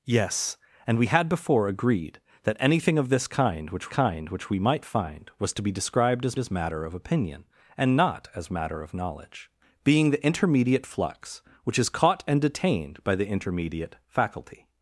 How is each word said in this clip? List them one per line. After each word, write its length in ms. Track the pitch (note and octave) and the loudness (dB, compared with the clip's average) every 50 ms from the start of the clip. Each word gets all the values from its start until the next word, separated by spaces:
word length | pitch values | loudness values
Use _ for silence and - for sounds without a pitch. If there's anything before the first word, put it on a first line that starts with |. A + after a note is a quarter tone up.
| _ | _
Yes; 540 | - A#2+ A#2 G2+ F2+ - - - - - _ _ _ _ _ - | 2 2 2 2 0 -2 -4 -6 -6 -8 _ _ _ _ _ -2
and 100 | - A2+ | 0 2
we 80 | A2+ A#2+ | 2 2
had 220 | - D#3 E3 E3+ D#3+ | 4 4 2 4 2
before 380 | F3+ E3 - - D3 A2+ G#2 | -2 -2 0 2 2 2 2
agreed 520 | G2+ G2 - - B2 A#2 F2 D#2 D#2+ - - _ _ _ _ _ | 0 -2 0 2 2 2 2 -2 -6 -12 -18 _ _ _ _ _
that 140 | G#2+ G#2+ - | -2 -2 2
anything 380 | B2+ C#3 D#3+ E3 - F#3 D#3+ | 2 2 2 4 2 2 2
of 120 | D#3 C3+ B2 | 2 2 2
this 180 | C3+ B2+ - | 2 0 0
kind 420 | - - - C3 A2+ E2+ D#2+ D#2 D2+ | -2 0 2 2 2 0 -2 -6 -8
which 220 | F#2 F2 - | -8 -8 -10
kind 420 | - - - C3+ G#2+ E2 D#2+ D#2 D#2+ | -4 0 0 0 0 0 -4 -6 -6
which 220 | F#2 F#2 - - | -8 -8 -4 -2
we 100 | G2+ F#2+ | -2 0
might 240 | F#2+ B2 D3+ D3+ - | 2 0 0 0 -4
find 460 | - - A2+ F#2 D#2 D2 D2+ - - _ _ | -4 -4 -4 -4 -4 -8 -14 -18 -20 _ _
was 140 | G2+ F#2 - | -4 -4 -4
to 80 | - | -2
be 100 | G2+ G2+ | -4 -2
described 540 | F#2+ G2 - - - B2+ A#2+ A#2+ B2 A#2+ B2+ | -2 -2 -6 0 2 2 2 4 2 0 -2
as 120 | B2+ A2 C3+ | -4 -4 -4
as 120 | B2 - | -6 -4
matter 340 | F#2+ F2+ D#2+ E2 E2 D#2 D#2+ | -4 -2 -2 -2 -4 -6 -6
of 100 | E2 F2 | -6 -8
opinion, 500 | F2+ - - E3+ D#3+ A2 D#2+ C#2+ D2+ - _ _ _ _ _ - | -10 -4 -2 0 0 0 -2 -6 -12 -18 _ _ _ _ _ -4
and 180 | - C3+ B2+ B2+ | 0 2 2 4
not 340 | C#3 F3+ D#3+ F2 - - - - | 4 2 2 0 -6 -14 -12 -10
as 160 | - E2 - | -10 -8 -6
matter 300 | F2+ E2+ D#2+ D#2+ D#2+ D#2 | -4 -4 -4 -4 -6 -8
of 140 | D#2 D#2 - | -8 -8 -8
knowledge; 560 | F2+ F2+ F2+ D2 - - _ - - - _ _ _ _ _ _ _ _ | -6 -6 -6 -6 -8 -14 _ -18 -20 -20 _ _ _ _ _ _ _ _
being 280 | C#3 D3 D#3 D#3 D3+ | 4 4 6 6 4
the 140 | C3+ - - | 2 2 0
intermediate 600 | D3 - - - F3 D3 C3 A#2+ B2 C3 B2+ - | 0 2 2 2 4 4 4 4 4 2 0 0
flux 560 | - - - F#2 C#2 - _ - - - - _ _ _ _ _ | -6 -4 -4 -4 -4 -4 _ -18 -18 -18 -18 _ _ _ _ _
which 140 | B2 - - | -2 0 0
is 120 | A#2 - | 0 0
caught 340 | - - - E3+ F#3+ - - | 2 4 4 4 4 2 -2
and 140 | - D3 C#3+ | 0 2 2
detained 640 | D3 D3 D3 - - F#3 C#3 E2+ D2+ C#2 E2 - _ | 2 0 0 0 0 0 0 -2 -4 -8 -14 -6 _
by 100 | G2 F#2+ | 0 0
the 120 | F#2 G2+ | 0 0
intermediate 720 | G2 G#2 F#2+ - G2+ F2+ F2 E2+ D#2+ D#2+ D#2+ D#2+ - - _ _ | -2 -2 -4 -2 -2 -4 -2 -4 -4 -4 -6 -8 -8 -12 _ _
faculty. 600 | _ _ C3+ A#2 G2+ - - - - - - _ _ _ _ | _ _ 0 0 0 -2 -12 -16 -16 -20 -20 _ _ _ _